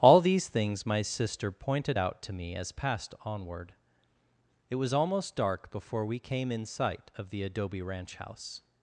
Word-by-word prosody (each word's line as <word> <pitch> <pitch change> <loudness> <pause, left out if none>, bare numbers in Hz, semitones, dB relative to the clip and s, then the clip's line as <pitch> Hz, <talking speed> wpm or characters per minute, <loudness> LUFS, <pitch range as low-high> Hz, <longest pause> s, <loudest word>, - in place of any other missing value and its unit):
All 180 - +14
these 185 0 +4
things 105 -3 0
my 105 -1 +2
sister 105 -1 -1
pointed 135 +6 0
out 90 -1 0
to 105 - -7
me 90 -1 -7
as 90 -1 -4
passed 130 +2 -3
onward. 90 -4 -7 1.0
It 125 - 0
was 130 0 0
almost 180 +7 +2
dark 95 -2 0
before 105 +2 -3
we 115 +3 -3
came 130 -1 -2
in 110 -1 -3
sight - - -2
of 95 - -9
the 100 -2 -4
adobe 95 -1 -3
ranch 90 0 -7
house. - - -10
105 Hz, 175 wpm, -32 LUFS, 95-130 Hz, 1.0 s, All